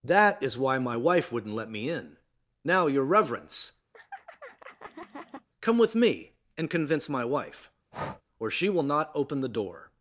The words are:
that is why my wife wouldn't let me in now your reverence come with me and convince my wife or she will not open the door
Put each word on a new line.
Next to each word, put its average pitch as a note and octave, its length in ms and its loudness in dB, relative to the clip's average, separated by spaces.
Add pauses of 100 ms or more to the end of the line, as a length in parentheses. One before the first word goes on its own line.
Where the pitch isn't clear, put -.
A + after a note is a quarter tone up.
that G3 380 4
is C3 160 -2
why C3 220 2
my A#2+ 180 0
wife D3+ 380 2
wouldn't G#2+ 240 -4
let A2 120 -6
me A2 200 -6
in D3 300 -8 (440)
now F3 240 2
your C#3 160 2
reverence C#3+ 720 0 (1900)
come A#3 160 0
with A3 180 4
me G3 380 2 (240)
and D#3+ 140 -4
convince D#3 380 0
my C3 160 -2
wife B2 460 -6 (680)
or A2+ 100 -4
she F3 220 0
will F3 120 2
not D3 300 0
open C#3+ 280 -2
the C3 80 -2
door F#2+ 520 -6